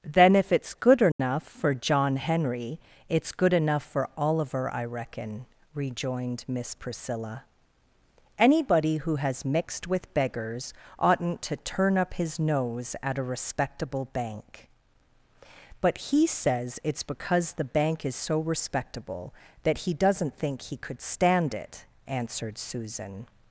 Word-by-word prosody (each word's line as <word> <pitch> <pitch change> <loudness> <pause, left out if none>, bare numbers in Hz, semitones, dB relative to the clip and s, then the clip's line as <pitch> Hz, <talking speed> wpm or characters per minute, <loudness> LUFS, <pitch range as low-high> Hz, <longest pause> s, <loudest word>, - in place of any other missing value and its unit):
"Then 180 +3 +8
if 195 0 +3
it's - - +2
good 255 +1 +6
enough 145 - +2
for 145 +2 -1
John 140 +1 +2
Henry, 135 -1 -2 0.3
it's 160 -2 0
good 185 0 +3
enough 150 -4 +2
for 135 -2 -3
Oliver, 150 -4 0
I 120 - -4
reckon," 115 -1 -9 0.3
rejoined 125 -2 -4
Miss 125 -2 -4
Priscilla. 120 0 -6 1.0
"Anybody 210 - +5
who 155 +1 -2
has 135 -2 -2
mixed 160 +5 -2
with 185 0 -3
beggars 120 -3 -2 0.2
oughtn't 175 -1 +2
to 150 - -3
turn 190 +4 +1
up 185 0 -1
his 170 -1 -3
nose 125 -6 -1
at 135 0 -2
a - - -1
respectable 135 +1 -3
bank." 120 -4 -8 1.1
"But - - +2
he 295 +3 +3
says 125 - +2
it's 150 -3 -2
because 175 +3 0
the 155 - -3
bank 155 +4 0
is 135 -4 -3
so 155 +3 +1
respectable 160 0 -4 0.3
that 155 -2 +1
he 180 - -2
doesn't 185 -3 +2
think 140 -5 -4
he 145 - -9
could 125 0 -10
stand 180 -7 +3
it," 105 - -10 0.2
answered 115 -4 -3
Susan. 110 -3 -4
140 Hz, 140 wpm, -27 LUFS, 125-165 Hz, 1.1 s, Then